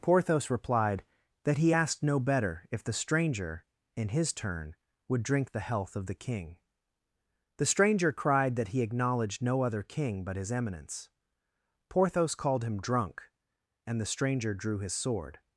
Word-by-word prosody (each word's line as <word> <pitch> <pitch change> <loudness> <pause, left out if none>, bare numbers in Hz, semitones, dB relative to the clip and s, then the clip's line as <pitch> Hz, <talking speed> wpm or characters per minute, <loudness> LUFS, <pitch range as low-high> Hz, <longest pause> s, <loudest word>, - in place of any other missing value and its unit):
Porthos 170 -5 +4
replied 110 -5 +1 0.4
that 145 0 +2
he 165 +1 +6
asked 165 -2 +3
no 145 -2 +3
better 120 -11 0
if 115 - -5
the 115 - -3
stranger, 105 - 0 0.3
in 110 -3 -3
his 160 -1 +2
turn, 80 -6 -7 0.3
would 125 -3 0
drink 135 +1 +1
the 115 - -4
health 100 -3 -4
of 100 -2 -5
the 100 -1 -6
king. 90 -10 -7 1.0
The 145 - +1
stranger 195 -2 +5
cried 135 -4 +3
that 120 -2 -1
he 130 -1 0
acknowledged 120 -2 0
no 130 +1 +2
other 110 -4 -1
king 105 -5 -4
but 95 0 -6
his 95 +4 -5
Eminence. 105 - -5 0.8
Porthos 175 -4 +3
called 130 -4 0
him 105 -4 -4
drunk, 125 +3 -2 0.6
and 115 -1 -2
the 110 - -2
stranger 130 0 0
drew 105 +2 -3
his 95 -3 -4
sword. 110 - -3
120 Hz, 160 wpm, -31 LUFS, 100-140 Hz, 1.0 s, he